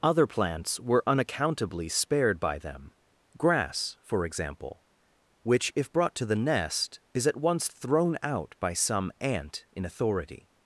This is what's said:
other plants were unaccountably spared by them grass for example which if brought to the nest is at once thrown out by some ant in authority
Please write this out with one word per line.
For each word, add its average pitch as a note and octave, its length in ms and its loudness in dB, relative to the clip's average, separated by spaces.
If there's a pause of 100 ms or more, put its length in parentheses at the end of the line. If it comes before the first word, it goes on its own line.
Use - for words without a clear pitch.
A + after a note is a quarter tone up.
other D#3+ 220 6
plants E2+ 540 -2
were A#2+ 260 2
unaccountably B2 800 0
spared A#2 520 2
by D2+ 180 -2
them C#2 360 -12 (440)
grass C#3+ 680 0
for F#2 220 0
example D2+ 580 -8 (600)
which A#2+ 320 2
if C#3 160 -2
brought E3+ 240 2
to B2+ 100 -4
the G#2+ 100 2
nest A2 640 -2 (140)
is A#2+ 120 0
at - 120 2
once E3 300 0
thrown D#3+ 540 0
out B2+ 380 -4
by F2+ 140 -2
some F#2+ 460 0
ant F#2 540 -4
in F#2 120 -4
authority F#2+ 680 -4 (140)